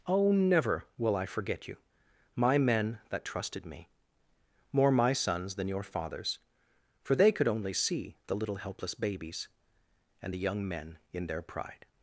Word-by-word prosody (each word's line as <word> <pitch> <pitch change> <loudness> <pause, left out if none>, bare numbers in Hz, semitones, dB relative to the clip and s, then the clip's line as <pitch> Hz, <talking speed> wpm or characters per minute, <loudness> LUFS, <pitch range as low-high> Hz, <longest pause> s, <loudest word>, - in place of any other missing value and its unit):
Oh, 200 +2 +5
never 185 -4 +4
will 115 -3 +2
I 95 -1 -1
forget - - -5
you, - - -10 0.6
My 125 +3 +5
men 115 -5 +2
that - - -5
trusted - - -5
me. - - -14 0.8
More 140 0 +6
my 125 0 +5
sons 95 -6 -1
than 95 -2 -3
your 95 +1 -3
fathers'. 100 - -4 0.6
For 135 - +3
they 205 +7 +8
could 205 - +1
only 105 -4 -1
see - - 0
The - - -1
little 105 -1 -3
helpless 95 -2 -6
babies 95 -7 -4 0.7
And 95 - -6
the 90 - -5
young 100 +1 -2
men 80 -2 -7
in 90 -1 -5
their 80 -1 -4
pride. - - -10
105 Hz, 165 wpm, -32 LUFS, 95-130 Hz, 0.8 s, they